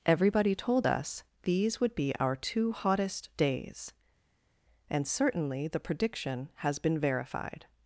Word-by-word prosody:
Everybody 195 Hz, +4 st, +5 dB
told 250 Hz, +5 st, +2 dB
us -, -, 0 dB, 0.2 s
these 200 Hz, +7 st, +1 dB
would 240 Hz, -1 st, +2 dB
be 140 Hz, -3 st, -1 dB
our 130 Hz, 0 st, +1 dB
two 225 Hz, -, 0 dB
hottest 195 Hz, -2 st, 0 dB
days, 140 Hz, -5 st, -1 dB, 1.0 s
and 145 Hz, -1 st, -1 dB
certainly 155 Hz, -, +1 dB
the -, -, -3 dB
prediction 145 Hz, -, -3 dB
has 145 Hz, -1 st, -1 dB
been 160 Hz, 0 st, +1 dB
verified. 140 Hz, -4 st, -3 dB
165 Hz, 130 wpm, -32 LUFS, 140-210 Hz, 1.0 s, Everybody